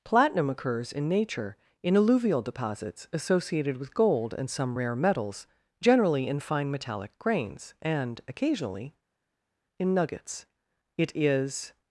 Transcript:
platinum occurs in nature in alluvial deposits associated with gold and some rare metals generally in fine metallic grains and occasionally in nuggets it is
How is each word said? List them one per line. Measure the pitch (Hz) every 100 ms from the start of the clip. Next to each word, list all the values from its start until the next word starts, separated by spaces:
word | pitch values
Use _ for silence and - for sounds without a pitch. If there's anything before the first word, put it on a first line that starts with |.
platinum | - 226 294 190 143
occurs | 131 135 117 120
in | 143 147
nature | 196 220 - 101 - _ _
in | 180
alluvial | 196 214 254 233 143
deposits | 117 123 113 104 107 - -
associated | 160 - 185 - 160 143 127
with | 139
gold | - 220 131 113
and | - 127
some | - 127 123
rare | 123
metals | 120 180 160 104 98 - _ _ _
generally | 233 254 196 143 131
in | 143
fine | - 147 143
metallic | 139 - 104 98 _
grains | 226 208 104 - - _
and | 160 156 123 120 -
occasionally | - 285 254 120 95 135 _ _ _ _ _ _ _ _ _
in | 185
nuggets | 185 165 - - - - _ _ _ _ -
it | 165 -
is | 147 135 135 - - _ _